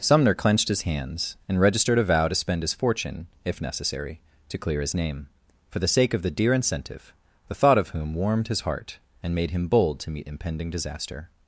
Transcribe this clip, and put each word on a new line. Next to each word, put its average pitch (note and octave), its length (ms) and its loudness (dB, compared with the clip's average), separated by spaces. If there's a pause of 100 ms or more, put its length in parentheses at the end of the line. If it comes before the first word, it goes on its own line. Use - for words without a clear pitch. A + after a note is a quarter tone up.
Sumner C#3+ 320 6
clenched G#2+ 340 2
his G#2 140 -2
hands D2+ 560 -6 (100)
and F#2 140 2
registered A2+ 380 4
a A#2 40 2
vow E2 240 4
to D#2+ 60 0
spend F2 300 -2
his D#2+ 100 -4
fortune, - 540 -4 (180)
if F2+ 160 -4
necessary, C#2+ 580 -6 (300)
to - 80 -6
clear D2+ 240 -2
his C#2+ 140 -4
name, D2+ 320 -4 (420)
for - 80 -8
the E2+ 100 0
sake B2+ 280 2
of F2+ 80 -4
the F2+ 80 0
dear A2 240 2
incentive, - 580 -6 (340)
the - 60 -8
thought C#3 240 6
of F#2+ 120 0
whom D#2 260 -6
warmed A2 320 0
his A2 140 -4
heart - 360 -6 (280)
and E2+ 100 0
made E2+ 160 0
him F2 160 -2
bold E2 320 2
to - 120 -8
meet D2 180 -8
impending D#2+ 420 -6
disaster. D2+ 600 -8 (160)